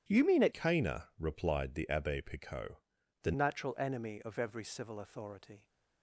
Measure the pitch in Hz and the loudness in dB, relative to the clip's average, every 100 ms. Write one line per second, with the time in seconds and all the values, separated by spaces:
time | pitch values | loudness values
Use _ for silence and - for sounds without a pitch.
0 | _ 208 320 349 202 - 165 170 98 58 | _ 6 8 6 6 4 2 4 2 -2
1 | - - 80 - 87 73 67 73 - 76 | -8 -4 -4 0 0 2 0 -4 0 0
2 | 73 71 - 73 - 67 50 - _ _ | 0 -4 -4 -12 -8 -8 -8 -12 _ _
3 | _ _ - 135 143 - 139 120 135 127 | _ _ -2 2 0 0 -6 -4 -4 -2
4 | 110 107 113 104 117 113 101 - 113 107 | -6 -8 -8 -4 -4 -4 -8 -10 -8 -10
5 | 101 - 104 98 - 101 _ _ _ _ | -10 -10 -12 -12 -16 -20 _ _ _ _